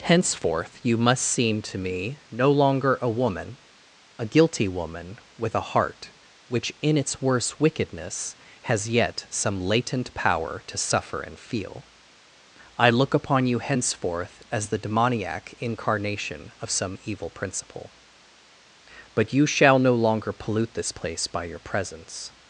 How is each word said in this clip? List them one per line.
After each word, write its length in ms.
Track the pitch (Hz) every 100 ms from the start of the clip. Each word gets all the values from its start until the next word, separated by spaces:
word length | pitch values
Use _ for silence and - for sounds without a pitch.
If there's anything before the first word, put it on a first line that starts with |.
Henceforth 760 | - 175 180 - 92 80 - -
you 160 | 120 113
must 260 | 120 127
seem 380 | - - 117 107
to 140 | - 98
me 400 | 92 92 101 147 -
no 200 | 113 135
longer 460 | 143 139 135 135 127
a 80 | 123
woman, 480 | 113 123 85 87 117 - - - _ _ -
a 80 |
guilty 420 | 113 151 160 - 101
woman 520 | 90 82 85 87 - - -
with 160 | 113
a 160 | 101 -
heart 420 | 120 85 - - - - - -
which 260 | 120 - -
in 160 | 147 156
its 240 | - -
worst 380 | 131 123 - -
wickedness 760 | 156 - 98 85 85 - - - - -
has 260 | - 113 110
yet 360 | 117 87 - -
some 320 | - 110 98
latent 520 | 90 113 - 127 123
power 500 | - 107 85 78 80 -
to 80 |
suffer 460 | - - 104 - 71
and 160 | - 78
feel; 480 | - 113 - - - - - - _ - - - - -
I 100 | 120
look 240 | 120 135
upon 320 | 147 - 135
you 140 | 127 120
henceforth 840 | - 135 - - 92 85 92 - -
as 180 | 117 104
the 100 | 104
demoniac 760 | 104 107 123 120 87 87 - -
incarnation 920 | 120 113 - 107 104 101 - 78 - -
of 100 | 110
some 280 | - 98 95
evil 260 | - 101 82
principle. 600 | - 98 - - - - - - - - - - - - - - - -
But 180 | - 107
you 120 | 131
shall 340 | 147 - 143 135
no 160 | 131
longer 360 | 123 113 110 104
pollute 460 | - - 107 113 -
this 160 | -
place 360 | - 87 82 -
by 180 | 87
your 160 | 85 80
presence. 720 | - 107 92 80 71 - - -